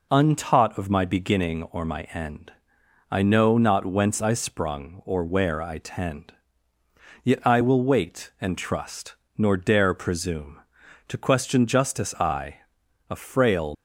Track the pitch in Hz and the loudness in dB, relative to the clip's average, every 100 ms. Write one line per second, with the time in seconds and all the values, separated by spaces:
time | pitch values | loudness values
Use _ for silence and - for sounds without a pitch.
0 | _ 139 151 147 - 139 110 - 98 98 | _ 4 4 2 2 4 4 0 0 0
1 | 92 92 92 101 85 82 82 85 82 76 | 2 -2 0 0 0 -4 -8 -6 -6 -6
2 | - 85 78 76 - _ _ _ _ _ | -8 -8 -8 -10 -18 _ _ _ _ _
3 | _ 101 101 110 110 117 117 98 98 95 | _ 0 4 4 4 4 4 2 0 0
4 | 104 - 110 117 - - 80 73 71 95 | 0 0 -2 -2 -6 -6 -6 -6 -10 -16
5 | - 92 85 95 92 78 82 80 - - | -4 -4 0 0 0 -2 -6 -10 -10 -6
6 | 87 76 - _ _ _ _ _ _ _ | -6 -6 -16 _ _ _ _ _ _ _
7 | - - 123 127 127 120 120 131 127 131 | -20 -6 -2 0 4 4 4 2 2 0
8 | 85 - - _ 95 85 - 78 - - | 0 -10 -20 _ -6 -4 -4 -6 -6 -14
9 | - - _ - 107 95 90 107 95 87 | -18 -20 _ -2 0 0 2 4 4 0
10 | - 87 90 78 71 78 _ _ - - | -4 -4 -4 -6 -10 -20 _ _ -20 -20
11 | - - - 127 - 131 117 127 135 - | -12 -6 0 0 2 0 4 2 0 -4
12 | 101 - 82 71 69 - _ _ _ _ | -8 -2 -2 -2 -8 -16 _ _ _ _
13 | _ - - 135 123 90 78 73 | _ -12 -4 2 2 2 -2 -6